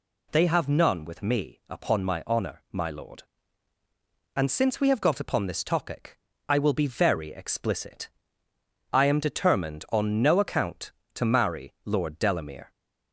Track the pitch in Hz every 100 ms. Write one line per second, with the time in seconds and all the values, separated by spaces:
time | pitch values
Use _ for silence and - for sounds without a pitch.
0 | _ _ _ 156 175 170 139 147 160 90
1 | 78 85 101 120 69 - _ - - 107
2 | 95 87 - 113 90 69 _ 95 82 76
3 | 65 - _ _ _ _ _ _ _ _
4 | _ _ _ - 135 - 262 - 269 269
5 | 175 139 135 120 95 90 - 165 - 85
6 | - _ _ _ - 143 147 131 143 -
7 | 170 87 78 - - - 110 98 - -
8 | - _ _ _ _ _ _ _ _ 131
9 | 143 147 147 - 185 117 80 78 - 110
10 | 104 107 135 180 202 160 92 - - _
11 | _ - 113 123 101 80 67 _ - 101
12 | 82 78 107 87 73 67 - _ _ _
13 | _